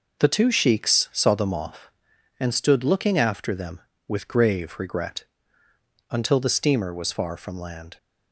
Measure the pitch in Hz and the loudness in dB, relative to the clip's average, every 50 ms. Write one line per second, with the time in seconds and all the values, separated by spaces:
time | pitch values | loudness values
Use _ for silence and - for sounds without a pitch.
0 | _ _ _ _ - 143 - - 226 254 226 - - 139 113 107 - - - - | _ _ _ _ 2 2 4 2 2 2 2 4 4 4 4 4 2 0 0 0
1 | - - - - - 117 104 104 104 98 92 82 78 - - - - - _ _ | 0 -2 -6 2 2 2 4 4 0 -2 -2 -4 -6 -8 -12 -18 -20 -20 _ _
2 | _ _ _ _ _ _ _ _ 131 123 120 - - 147 143 123 131 135 190 185 | _ _ _ _ _ _ _ _ -4 -4 -4 0 2 2 2 4 2 0 0 0
3 | - 208 196 160 120 113 101 - - - 98 92 90 82 85 - _ _ _ _ | 0 0 2 2 2 2 0 -2 -6 -6 -4 -4 -6 -10 -10 -14 _ _ _ _
4 | _ - 104 104 - - - 120 117 110 101 90 85 78 - - 92 90 - 90 | _ -4 -4 -4 -4 0 2 4 4 4 4 0 -4 -8 -8 -8 -8 -4 -4 -6
5 | 87 87 - - _ _ _ _ _ _ _ _ _ _ _ _ _ _ _ _ | -6 -6 -8 -14 _ _ _ _ _ _ _ _ _ _ _ _ _ _ _ _
6 | _ _ - 117 113 - 143 131 131 131 - - - 151 139 120 98 90 87 87 | _ _ -4 -4 2 2 2 2 2 0 -2 0 2 2 2 2 0 -4 -6 -6
7 | 85 - - - 92 85 85 - - - 92 90 87 87 85 82 82 82 - _ | -6 -6 -4 -4 -4 -4 -4 -8 -8 -10 -8 -8 -10 -10 -10 -12 -14 -16 -18 _
8 | _ _ _ _ _ _ | _ _ _ _ _ _